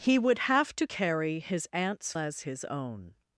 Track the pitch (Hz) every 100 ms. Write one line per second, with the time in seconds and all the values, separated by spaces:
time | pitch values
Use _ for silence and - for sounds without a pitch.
0 | - 262 240 240 - 262 302 - 311 -
1 | 185 160 160 160 156 180 - 175 185 202
2 | - 165 151 - 147 131 - 143 127 107
3 | 87 - _